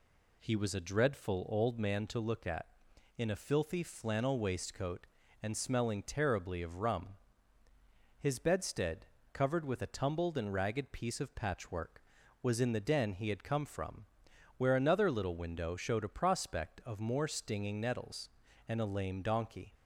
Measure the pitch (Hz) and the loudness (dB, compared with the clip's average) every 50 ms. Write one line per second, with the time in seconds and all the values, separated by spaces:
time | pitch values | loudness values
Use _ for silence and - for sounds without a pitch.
0 | _ _ _ _ _ _ _ _ - - 113 101 104 101 98 98 87 90 95 104 | _ _ _ _ _ _ _ _ 0 0 2 2 2 0 -2 -4 -4 0 4 4
1 | 120 143 139 - - - 98 92 - - 110 104 113 127 120 117 107 101 101 101 | 4 4 2 -2 -2 0 0 0 0 0 2 2 2 2 2 0 0 0 2 0
2 | 107 - - 123 110 110 113 - - 92 80 80 - - - _ - - - - | -2 -2 -2 -2 0 0 -2 -2 -2 -4 -4 -4 -6 -10 -16 _ -20 -20 -20 -20
3 | - - _ - 120 110 104 - - - 139 151 151 - - 175 160 - - - | -20 -16 _ -4 -2 -2 -2 -4 -2 0 0 0 2 0 -4 -4 -4 -6 -10 -8
4 | - 113 107 110 120 135 139 123 107 95 92 90 - - - - 98 87 87 - | -4 0 0 2 2 2 0 2 2 0 0 0 -4 -8 -6 -4 -4 -4 -4 -6
5 | - - _ - - - - - - 110 107 - - - 127 123 120 117 107 98 | -10 -20 _ -20 -20 -20 -14 -8 -6 -4 -4 -4 -2 0 2 2 2 2 0 -2
6 | - - - 139 151 147 117 101 85 92 90 87 87 82 85 90 104 117 107 85 | -4 -4 -2 0 2 2 2 2 0 -2 -2 -2 -2 -4 -4 -2 0 0 0 0
7 | 90 95 98 - - _ _ _ _ _ _ - - - - - - - - - | -2 -8 -14 -18 -20 _ _ _ _ _ _ -20 -20 -20 -20 -20 -20 -20 -20 -20
8 | - - - - - 143 127 120 - 160 180 190 - - - - 95 82 80 - | -20 -20 -16 -2 -2 -2 -2 2 4 4 4 4 2 -4 -2 0 0 0 0 -4
9 | - - - - - - _ - 139 135 156 170 156 139 120 - 101 - - - | -8 -20 -20 -20 -20 -18 _ 0 2 2 2 0 0 0 -2 -2 -2 -6 -2 0
10 | 135 139 156 160 175 175 160 139 107 101 98 95 95 104 110 139 131 - - - | 0 0 2 2 0 0 0 -2 -2 0 0 2 0 0 0 -2 -6 -6 -8 -6
11 | - 120 - - 147 - _ - 117 101 85 - - - 92 85 82 - - - | -4 -4 -2 -4 -6 -6 _ -4 -2 -2 -2 -4 -6 -6 -4 -4 -4 -4 -10 -20
12 | - - - - - - - _ - 127 117 110 127 123 113 107 101 127 156 147 | -20 -20 -20 -20 -20 -20 -16 _ 0 2 2 4 2 2 2 0 2 4 4 4
13 | 117 104 95 90 110 107 104 - - - 143 147 147 - - - 78 - - 110 | 4 2 0 -2 -2 -2 -2 -2 -2 -2 -2 -2 -2 -4 -6 -6 -6 -6 -8 -14
14 | 107 - _ - - - - - - - - - 127 131 131 131 135 147 180 196 | -18 -20 _ -20 -20 -20 -20 -20 -20 -20 -4 2 4 4 6 6 6 4 6 6
15 | 214 185 131 107 95 90 85 85 85 82 85 82 85 82 87 90 - - 117 110 | 4 4 4 2 0 0 -2 -2 -4 -4 -2 -2 -2 -2 -2 -4 0 0 0 2
16 | 104 101 - - 175 185 190 - - - - 85 78 - _ - - 127 110 95 | 0 -2 -2 2 2 4 4 2 0 -4 -2 -4 -4 -4 _ -14 -10 -10 -6 -4
17 | 110 110 123 143 156 147 - - - - 110 101 101 104 104 104 110 123 120 104 | -2 -2 0 0 0 -2 -4 -8 -4 -4 -4 -2 -2 -2 -2 -2 -2 -2 -2 -4
18 | - - - - - - - - - - - - - - 113 113 110 101 98 101 | -6 -10 -10 -12 -12 -14 -18 -20 -20 -20 -20 -18 -6 -4 -2 0 0 0 0 0
19 | 95 95 92 95 92 107 110 113 113 - - 92 - - - _ _ | -2 -2 -2 -2 0 0 0 0 0 -2 -8 -14 -14 -14 -18 _ _